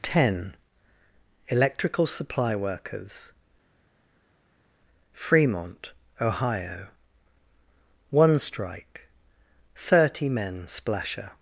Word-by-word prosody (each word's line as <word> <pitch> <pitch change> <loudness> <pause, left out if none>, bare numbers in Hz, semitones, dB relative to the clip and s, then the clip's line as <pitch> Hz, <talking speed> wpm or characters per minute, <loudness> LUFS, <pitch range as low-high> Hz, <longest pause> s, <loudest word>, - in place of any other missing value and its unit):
Ten, 100 - +1 0.9
Electrical 140 +7 +1
Supply 125 -6 -2
Workers, 100 -2 -7 1.8
Fremont, 120 - +1 0.3
Ohio. 100 -6 -3 1.2
One 155 +1 +7
strike; - - -4 0.7
thirty 155 -4 +4
men 95 -8 -5
splasher. - - -5
120 Hz, 60 wpm, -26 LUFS, 95-150 Hz, 1.8 s, One